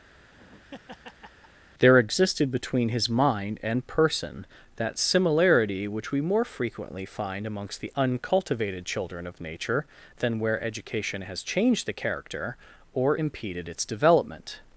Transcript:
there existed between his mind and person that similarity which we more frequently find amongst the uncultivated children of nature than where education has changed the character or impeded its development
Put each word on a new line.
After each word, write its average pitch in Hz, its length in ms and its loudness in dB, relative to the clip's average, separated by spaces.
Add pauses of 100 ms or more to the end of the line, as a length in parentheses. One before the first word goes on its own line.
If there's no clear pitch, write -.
(1800)
there 127 200 10
existed 135 520 2
between 123 380 0
his 113 220 0
mind 113 520 0
and 117 260 -2
person - 580 0 (320)
that 113 200 -4
similarity 151 920 4
which 107 240 -6
we 139 100 0
more 202 240 0
frequently 98 600 -6
find 101 400 -6
amongst 101 360 -8
the 117 160 -8
uncultivated 127 880 0
children 87 420 -6
of 87 120 -12
nature 85 460 -4 (340)
than 117 200 0
where 110 220 0
education 110 600 -6
has 92 200 -10
changed 226 420 2
the 104 80 -4
character 90 640 -6 (360)
or 131 240 2
impeded 92 540 -4
its - 160 -8
development 120 800 2 (140)